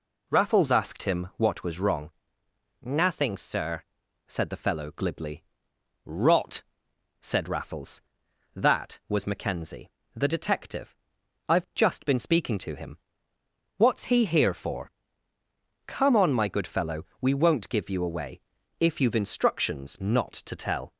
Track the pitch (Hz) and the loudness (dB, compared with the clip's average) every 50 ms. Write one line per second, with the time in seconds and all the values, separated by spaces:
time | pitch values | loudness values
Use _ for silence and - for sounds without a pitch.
0 | _ _ _ _ _ _ 139 170 202 - - 202 160 127 131 110 104 - - - | _ _ _ _ _ _ 2 2 2 4 4 2 4 4 4 2 2 0 -8 -4
1 | - 104 90 87 90 90 _ - 110 107 95 - - 87 80 85 95 101 87 73 | -2 -2 -2 -2 -2 -6 _ 0 0 0 0 0 -4 -6 -2 0 0 0 0 0
2 | 76 76 _ _ _ _ _ _ _ _ _ _ _ _ _ _ - 120 139 156 | -4 -10 _ _ _ _ _ _ _ _ _ _ _ _ _ _ -8 -4 0 0
3 | 170 185 - - 147 117 101 - - - - 101 80 82 85 80 _ _ _ _ | 0 0 0 -2 -2 -2 -2 -4 -4 -4 -2 -2 -2 -2 -4 -6 _ _ _ _
4 | _ _ _ _ _ _ - - 104 80 98 - - 104 87 78 76 76 - - | _ _ _ _ _ _ -2 -2 -2 -2 -4 -4 -2 -2 -2 -2 -4 -8 -6 -2
5 | 95 87 80 - 80 76 76 - _ _ _ _ _ _ _ _ _ _ _ _ | -2 -2 -2 -4 -8 -8 -8 -10 _ _ _ _ _ _ _ _ _ _ _ _
6 | _ - - 92 110 151 170 139 - - - - _ _ _ _ _ _ _ _ | _ -10 -4 0 4 4 4 4 2 -4 -8 -10 _ _ _ _ _ _ _ _
7 | _ _ _ _ - - - 101 82 87 87 76 - - 82 76 69 - - - | _ _ _ _ -4 0 0 0 0 -2 -4 -4 -4 -6 -8 -8 -6 -8 -8 -10
8 | _ _ _ _ _ _ _ _ _ _ _ 95 104 147 131 80 - - - - | _ _ _ _ _ _ _ _ _ _ _ 0 2 2 2 2 -2 -10 -14 -18
9 | _ _ 104 104 - 101 101 - - 107 92 85 82 80 - 58 - _ _ _ | _ _ -2 -2 0 -2 -4 -4 -4 -4 -4 -4 -4 -6 -8 -10 -14 _ _ _
10 | _ _ _ 110 139 139 165 160 - - 202 - - - - - - - _ _ | _ _ _ -4 -2 -2 0 -2 0 -2 -2 -2 -4 -10 -10 -10 -10 -12 _ _
11 | _ _ _ _ _ _ _ _ _ - 160 180 - _ _ - 226 180 - - | _ _ _ _ _ _ _ _ _ 2 2 2 2 _ _ 2 2 2 2 -2
12 | - - 135 123 - - 170 - - - 113 95 - - 73 - 78 65 - _ | -2 0 0 0 2 2 2 0 2 0 -4 -4 -2 -6 -6 -8 -8 -12 -12 _
13 | _ _ _ _ _ _ _ _ _ _ _ _ _ _ _ _ 208 254 247 - | _ _ _ _ _ _ _ _ _ _ _ _ _ _ _ _ 4 4 4 2
14 | - - 247 240 233 170 156 160 123 98 87 - - 82 69 62 - - _ _ | 0 2 2 2 2 4 4 4 4 4 2 -2 -6 -6 -6 -6 -10 -12 _ _
15 | _ _ _ _ _ _ _ _ _ _ _ _ _ _ _ _ _ - - - | _ _ _ _ _ _ _ _ _ _ _ _ _ _ _ _ _ -14 -2 0
16 | 269 285 247 214 190 156 135 117 104 101 - 101 95 - - 95 87 80 80 80 | 2 4 6 6 4 4 4 2 2 2 0 -2 -4 0 -2 -2 -2 -2 -4 -6
17 | - _ _ _ - 131 139 139 151 170 156 117 - - - 107 92 - 95 90 | -6 _ _ _ 0 0 2 4 4 4 4 2 -2 -2 -2 -2 -2 0 -2 -2
18 | 87 85 82 82 71 65 - - _ _ _ _ _ _ _ _ 165 165 - - | -2 -2 -2 -4 -6 -6 -10 -16 _ _ _ _ _ _ _ _ 0 0 2 2
19 | 135 120 104 113 101 - - - - - - - - - 82 69 67 69 - - | 0 2 2 2 0 0 0 2 0 0 2 0 -4 -4 -4 -6 -6 -6 -6 -2
20 | 95 101 117 123 - - - - - - - - - 104 85 67 65 - _ | 0 2 2 2 0 0 -6 -8 -6 -6 -8 -6 -4 -4 -2 -4 -4 -8 _